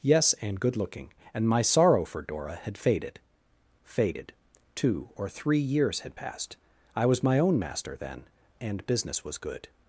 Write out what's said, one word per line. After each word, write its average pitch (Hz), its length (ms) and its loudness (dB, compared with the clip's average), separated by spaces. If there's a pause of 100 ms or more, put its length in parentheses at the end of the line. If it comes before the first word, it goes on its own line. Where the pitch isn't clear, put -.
Yes, 151 400 4
and 98 180 -4
good 123 180 0
looking. - 360 -6 (200)
And 113 140 2
my 117 140 4
sorrow 147 440 4
for 78 160 -8
Dora 76 340 -8
had 101 220 -10
faded - 420 -2 (640)
faded, - 480 -2 (420)
two 95 440 -2
or 101 100 -6
three 147 320 -2
years 139 400 0
had - 160 -14
passed. - 440 -10 (360)
I 113 120 0
was 127 180 4
my 131 160 4
own 170 180 4
master 71 380 -6
then, 67 300 -10 (340)
and 104 260 -6
business - 380 -2
was 76 140 -10
good. - 340 -10 (200)